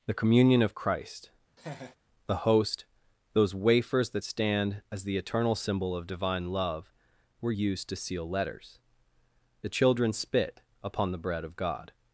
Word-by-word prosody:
The 110 - -2
Communion 120 +2 +7
of 105 -1 0
Christ, - - -4 1.0
the - - -1
host, 110 -1 +2 0.5
those 105 -3 +4
wafers 120 +4 +3
that 105 0 -4
stand 105 -2 -1
as 100 -2 -7
the 100 0 -2
eternal 115 +4 0
symbol 95 -2 -2
of 85 -1 -7
divine 95 -1 -3
love, 90 -4 -3 0.5
were 120 0 -1
used 100 -4 -2
to 95 - -5
seal 90 -3 -6
letters; 95 +2 -5 0.8
the - - -6
children 120 -3 +4
spit - - -1 0.2
upon 100 -4 -2
the 90 - -6
bread 80 -1 -4
of 80 +2 -15
God. - - -5
100 Hz, 150 wpm, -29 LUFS, 95-110 Hz, 1.0 s, Communion